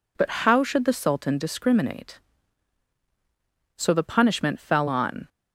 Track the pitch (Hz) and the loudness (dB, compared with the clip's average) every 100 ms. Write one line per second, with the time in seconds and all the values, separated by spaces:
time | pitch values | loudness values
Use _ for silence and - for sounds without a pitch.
0 | _ - - - 220 247 269 277 247 247 | _ -2 -2 2 4 4 2 0 0 0
1 | - 143 147 139 160 - 247 240 127 - | -2 -2 -2 -4 -4 -4 0 2 0 -6
2 | - - _ _ _ _ _ _ _ _ | -16 -20 _ _ _ _ _ _ _ _
3 | _ _ _ _ _ _ _ _ - 165 | _ _ _ _ _ _ _ _ 0 0
4 | 156 - 233 - 151 - - 151 147 127 | 2 2 2 2 -4 -4 0 0 0 -2
5 | 120 - - _ _ | -2 -6 -16 _ _